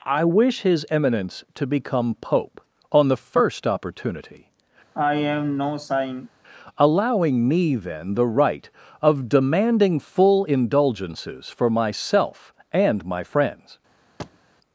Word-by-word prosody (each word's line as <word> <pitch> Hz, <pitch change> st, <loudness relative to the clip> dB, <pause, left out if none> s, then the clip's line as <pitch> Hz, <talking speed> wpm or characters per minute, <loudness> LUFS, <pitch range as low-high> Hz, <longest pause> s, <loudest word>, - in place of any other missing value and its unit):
"I 145 Hz, +4 st, +1 dB
wish 230 Hz, +9 st, +3 dB
his 175 Hz, -6 st, +2 dB
eminence 125 Hz, -, -1 dB
to 145 Hz, -, -5 dB
become 125 Hz, -4 st, -2 dB
pope -, -, -3 dB, 0.3 s
on 150 Hz, -1 st, +6 dB
the 130 Hz, -1 st, +2 dB
first -, -, -1 dB
opportunity, -, -, -7 dB, 2.3 s
allowing 160 Hz, -, +2 dB
me 155 Hz, -2 st, +1 dB
then 90 Hz, -1 st, -8 dB
the 120 Hz, 0 st, +2 dB
right 120 Hz, -, 0 dB, 0.3 s
of 150 Hz, -5 st, +2 dB
demanding 175 Hz, -, +3 dB
full 195 Hz, +1 st, +3 dB
indulgences 120 Hz, -, -1 dB
for 120 Hz, -, 0 dB
myself 115 Hz, -2 st, -1 dB, 0.2 s
and 100 Hz, -4 st, +1 dB
my 90 Hz, -1 st, -5 dB
friends." -, -, -3 dB
140 Hz, 100 wpm, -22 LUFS, 115-170 Hz, 2.3 s, on